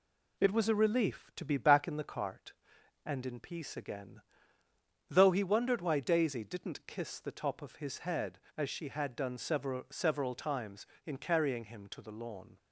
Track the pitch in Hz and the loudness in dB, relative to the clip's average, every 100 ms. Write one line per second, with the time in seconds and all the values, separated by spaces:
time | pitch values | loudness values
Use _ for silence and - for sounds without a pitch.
0 | _ _ _ _ 196 214 208 208 214 240 | _ _ _ _ 2 4 2 2 2 4
1 | 226 - - - 143 139 147 143 156 151 | 0 -2 -16 -10 -2 4 8 8 6 -6
2 | 147 131 98 - - _ _ - _ _ | -6 -4 -4 -4 -20 _ _ -20 _ _
3 | - 135 123 117 - 170 156 - 113 101 | -4 -4 -4 -8 -8 -8 -6 -8 -6 -8
4 | 101 107 _ _ _ _ _ _ _ _ | -8 -16 _ _ _ _ _ _ _ _
5 | _ 147 190 180 185 214 240 240 175 151 | _ 8 8 6 2 2 2 0 2 0
6 | 131 170 165 131 104 185 185 147 - - | 4 4 4 -2 -6 -6 -6 -8 -10 -8
7 | 165 - - - 147 - 135 - 143 - | -8 -6 -8 -4 -4 -4 -12 -8 -8 -6
8 | 180 156 104 - - - 147 - 147 151 | -4 -4 -4 -8 -16 -6 -4 -4 -6 -4
9 | 143 123 131 123 - 151 135 127 - - | -4 -2 -4 -4 -2 -2 0 -4 -6 -2
10 | 165 143 131 120 156 135 107 98 - - | 0 2 -2 -2 -4 -4 -4 -10 -18 -16
11 | - 139 - 165 147 120 107 113 98 - | -10 -8 -2 0 2 -2 -8 -12 -12 -12
12 | 110 107 117 101 95 98 _ | -12 -10 -10 -10 -14 -20 _